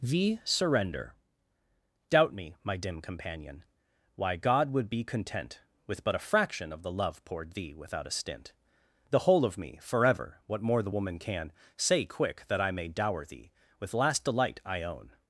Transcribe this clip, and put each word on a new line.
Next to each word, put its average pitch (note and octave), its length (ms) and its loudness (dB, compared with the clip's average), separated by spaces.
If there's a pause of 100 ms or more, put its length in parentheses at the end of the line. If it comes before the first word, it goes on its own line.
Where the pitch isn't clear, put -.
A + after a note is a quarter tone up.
V. F#3 420 2
SURRENDER. G2 680 2 (960)
Doubt D#3+ 240 6
me, F2 300 -10
my G2+ 120 0
dim F2+ 260 -4
companion! D#2+ 640 -8 (520)
Why, F2+ 200 0
God C3 380 2
would B2 160 0
be A#2 140 -2
content G2 580 -6 (240)
With - 180 -6
but G2+ 120 0
a F2+ 40 -2
fraction F3 540 0
of D#2+ 80 -12
the F2+ 100 -6
love F#2 320 -2
Poured E2 300 -8
thee D#2 220 -8
without D2+ 320 -10
a D2 40 -8
stint. - 420 -6 (580)
The C3+ 160 4
whole F3+ 180 8
of G2 140 -2
me, D2 240 -10
forever, A#2+ 640 2
What G#2 160 -4
more A#2 220 2
the G2 60 -2
woman F#2+ 300 -2
can, E2+ 320 -4 (280)
Say E3 260 2
quick, - 440 -4
that G2 120 0
I F#2+ 120 2
may F2 160 -4
dower F#2 360 -2
thee B1+ 280 -16 (280)
With G2 140 -6
last C#3 320 2
delight B2 400 0
I F#2 160 -4
own! D2 300 -8 (180)